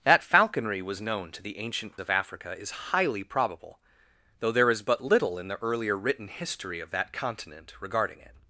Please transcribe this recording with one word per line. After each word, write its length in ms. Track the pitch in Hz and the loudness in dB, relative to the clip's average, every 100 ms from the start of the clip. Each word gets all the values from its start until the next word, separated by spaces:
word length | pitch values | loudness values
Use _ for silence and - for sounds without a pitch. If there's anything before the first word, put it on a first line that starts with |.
That 200 | 139 160 | 6 6
falconry 600 | - 175 220 139 113 95 | 8 6 6 2 -2 -2
was 200 | 92 98 | -4 -4
known 320 | 107 107 85 | -2 -4 -6
to 100 | - | -12
the 160 | 101 101 | -12 -10
ancient 340 | 113 - 107 - | -8 -8 -8 -10
of 100 | 95 | 0
Africa 480 | 95 95 98 87 90 | 0 0 -10 -12 -10
is 320 | 101 - - | -10 -12 -2
highly 340 | 185 180 104 | 0 0 -2
probable, 540 | 98 135 117 85 82 - _ _ _ _ _ _ | -4 0 0 -2 -16 -20 _ _ _ _ _ _
though 120 | 113 | 0
there 200 | 117 120 | 6 6
is 100 | 110 | 4
but 220 | 101 120 | 2 0
little 340 | 127 226 127 90 | 4 2 2 -2
in 120 | 92 | -6
the 100 | 98 | -6
earlier 360 | 113 117 110 | -2 -2 0
written 340 | 98 110 - 104 | 0 0 -4 -8
history 500 | - 175 - 95 85 | -10 -10 -8 -8 -8
of 120 | 82 | -6
that 220 | 92 101 | -4 -4
continent 640 | - 131 113 - 76 78 - | -4 -6 -6 -14 -16 -18 -14
regarding 400 | 98 113 110 - | -2 0 0 -4
it. 140 | - - | -20 -20